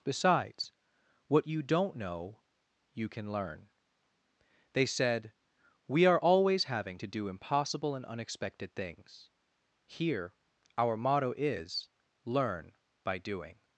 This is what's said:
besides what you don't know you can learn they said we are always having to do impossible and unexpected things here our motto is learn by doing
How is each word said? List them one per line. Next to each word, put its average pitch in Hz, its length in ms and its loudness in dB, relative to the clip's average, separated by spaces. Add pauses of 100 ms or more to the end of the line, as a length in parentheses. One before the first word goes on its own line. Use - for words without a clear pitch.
besides 143 680 0 (560)
what 147 200 4
you 156 140 -2
don't 165 340 0
know 92 440 -6 (540)
you 110 140 -4
can 104 240 -8
learn 98 380 -6 (1040)
they 131 120 2
said 117 460 0 (560)
we 156 180 6
are 180 140 8
always 190 460 4
having 98 340 -4
to 107 100 -6
do 104 200 -4
impossible 143 680 -2
and 127 100 -8
unexpected 110 720 -8
things - 540 -10 (560)
here 113 480 -4 (440)
our 120 200 2
motto 131 400 2
is 107 520 -4 (360)
learn 107 480 -2 (300)
by 95 140 -2
doing 90 420 -8 (180)